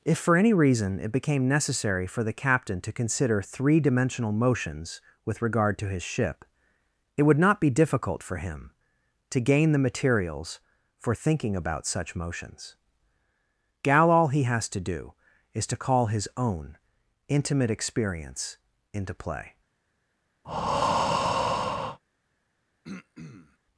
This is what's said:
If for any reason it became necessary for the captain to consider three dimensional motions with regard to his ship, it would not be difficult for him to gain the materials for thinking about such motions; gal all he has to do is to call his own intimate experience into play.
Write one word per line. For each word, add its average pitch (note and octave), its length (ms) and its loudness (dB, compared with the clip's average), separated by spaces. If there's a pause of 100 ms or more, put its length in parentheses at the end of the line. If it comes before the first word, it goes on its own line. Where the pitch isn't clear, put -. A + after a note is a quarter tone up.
If D#3 140 2
for E3+ 180 2
any G#3 160 6
reason A#2+ 480 4
it F#2+ 120 -6
became C3+ 360 0
necessary A#2+ 600 0
for A#2 160 -4
the G#2+ 100 -2
captain B2 480 -2
to G#2+ 100 -8
consider A2+ 500 0
three D3 380 2
dimensional B2 520 0
motions G#2+ 680 -2 (260)
with A2 160 -4
regard G#2+ 380 2
to G2+ 100 -4
his F#2 120 -4
ship, - 420 -4 (760)
it D3 60 2
would D3 140 6
not F#3+ 240 4
be D#3 80 4
difficult C3 540 0
for F2+ 140 -8
him D2+ 340 -10 (580)
to C#3 100 -2
gain C#3 320 4
the D3 80 4
materials G#2+ 800 0 (400)
for A#2+ 140 -2
thinking B2+ 440 0
about D#2+ 300 -4
such - 300 -6
motions; - 600 -10 (1080)
gal D#3 260 6
all E3 200 6
he C#3+ 140 2
has A#2+ 260 0
to G2+ 100 -6
do F2 340 -6 (400)
is G#2+ 140 -4
to B2 80 -4
call B2+ 300 0
his G#2 320 -2
own F2+ 400 -4 (500)
intimate C#3 420 0
experience F2 880 -4 (360)
into F#2 200 -6
play. C#2 420 -10 (4000)